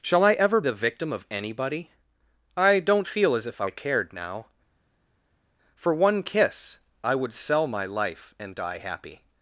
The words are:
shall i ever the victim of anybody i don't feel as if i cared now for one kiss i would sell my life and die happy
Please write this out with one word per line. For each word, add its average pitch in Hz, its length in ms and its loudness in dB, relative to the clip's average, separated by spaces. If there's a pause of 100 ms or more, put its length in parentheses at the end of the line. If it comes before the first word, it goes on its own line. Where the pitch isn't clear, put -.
shall 180 220 4
i 208 100 6
ever 202 280 2
the 135 120 0
victim 117 400 -4
of 101 180 -8
anybody 123 600 -6 (680)
i 196 240 6
don't 202 260 2
feel 175 300 2
as 113 100 -4
if 113 140 -8
i 98 100 -2
cared 123 420 -2
now 92 340 -10 (1300)
for 170 180 0
one 196 300 2
kiss - 540 -2 (240)
i 123 120 0
would 131 180 -4
sell 151 340 -2
my 104 180 -4
life 98 540 -6
and 98 160 -12
die 87 240 -8
happy 87 440 -12 (180)